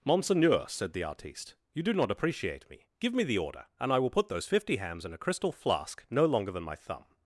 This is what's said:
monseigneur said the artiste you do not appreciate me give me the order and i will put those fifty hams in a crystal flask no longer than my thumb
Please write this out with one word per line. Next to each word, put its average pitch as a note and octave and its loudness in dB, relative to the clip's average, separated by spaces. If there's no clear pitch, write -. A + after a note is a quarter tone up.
monseigneur E3+ 4
said - -6
the F2+ -2
artiste - -10
you D#3+ -4
do G#3+ 2
not D3+ 4
appreciate F#2 -2
me - -20
give A#3+ -2
me B3 2
the B2 2
order D#2 -4
and C3 0
i B2+ 4
will C3 2
put G#3 0
those - -4
fifty F#3+ 0
hams E2+ -8
in E2 -8
a D#2+ -14
crystal F3+ -2
flask - -2
no C3+ 4
longer G#2+ 2
than F2+ -6
my D#2 -6
thumb - -10